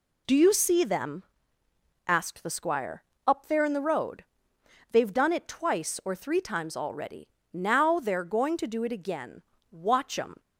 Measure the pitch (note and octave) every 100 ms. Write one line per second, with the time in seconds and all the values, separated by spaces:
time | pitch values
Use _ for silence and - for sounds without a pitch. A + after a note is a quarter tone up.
0 | _ _ - C#4 F4+ G#4+ - F4 B3+ E3+
1 | C3 D3+ _ _ _ _ _ _ _ _
2 | - E3+ - - E3+ - F3 C#3 A2 D#2
3 | _ _ - C#4 - D4+ D4+ C#4+ D4 C#4+
4 | B2+ - _ _ _ _ _ - _ A3+
5 | G3 G#3+ D4 E4+ - - E4+ G3+ D#3 -
6 | F#3+ F#3 - F4 F#4 F#3 D#3+ B2 C#3+ C#3+
7 | B2+ - D2 _ _ F3 F#3+ B3+ D#4 E4+
8 | A3+ F#3 F3 G#3+ C#4+ E4 C4 A3+ A#3 A3
9 | F3+ D#3 B2 F3 _ _ _ E3 F3+ B3+
10 | - - G2 E2+ _